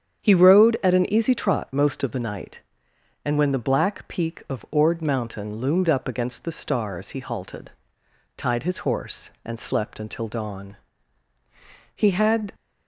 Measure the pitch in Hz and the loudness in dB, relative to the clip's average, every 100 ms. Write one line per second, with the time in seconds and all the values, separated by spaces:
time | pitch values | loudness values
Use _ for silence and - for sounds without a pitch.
0 | _ _ - 185 185 196 226 226 185 185 | _ _ 2 6 8 8 6 4 2 2
1 | 180 214 226 247 - 123 - 135 143 - | 4 2 2 0 2 0 0 0 0 0
2 | 123 127 113 101 - - _ _ _ _ | -4 -2 -4 -6 -8 -14 _ _ _ _
3 | _ _ 147 147 143 135 117 135 185 - | _ _ -2 0 2 0 0 2 0 -4
4 | - - 165 - - 135 - 151 156 170 | -10 -4 -4 -4 -10 -10 -4 0 2 0
5 | 160 135 117 - 104 107 127 175 170 135 | -2 -2 -4 -6 -8 -4 -2 0 2 0
6 | - 120 120 - - - - 131 107 90 | -2 -4 -4 -6 -8 -8 -4 -2 -2 -6
7 | - 135 - 110 92 - - - _ _ | -8 -10 -6 -8 -8 -12 -14 -20 _ _
8 | _ _ _ - 131 120 160 - 143 104 | _ _ _ -6 -2 -2 -2 -4 -2 -2
9 | - - - _ - 117 - 120 107 - | -4 -8 -10 _ -8 -8 -2 -2 -2 -8
10 | 107 - 113 117 107 95 98 104 _ _ | -10 -6 -6 -4 -6 -8 -12 -16 _ _
11 | _ _ _ _ _ _ - - _ - | _ _ _ _ _ _ -20 -20 _ 0
12 | 208 180 214 226 208 _ _ _ | 0 2 0 0 -4 _ _ _